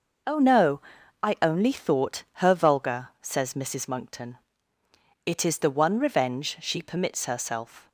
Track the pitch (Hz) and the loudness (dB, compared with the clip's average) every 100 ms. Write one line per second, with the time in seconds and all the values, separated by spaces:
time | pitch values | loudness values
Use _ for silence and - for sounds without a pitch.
0 | _ _ - 302 262 247 160 143 - - | _ _ -6 2 6 6 6 2 -10 -20
1 | _ _ 214 - 160 160 233 269 - 139 | _ _ -4 0 0 2 0 -2 -2 0
2 | 135 - - - 185 180 160 139 135 123 | -2 -6 -14 2 2 6 4 4 -2 -6
3 | 127 _ - 143 131 139 131 135 - 127 | -10 _ -6 -4 -4 -4 -6 -8 -6 -8
4 | 113 - 120 123 _ _ _ _ _ _ | -8 -14 -14 -14 _ _ _ _ _ _
5 | _ _ - 170 175 - 156 135 160 220 | _ _ -6 -2 -2 0 0 2 2 2
6 | 285 147 127 127 147 - - 170 - 170 | 0 0 0 -4 -8 -8 -8 -8 -6 -4
7 | 180 - - 120 - 117 117 - _ | -4 -4 -6 -6 -6 -8 -8 -18 _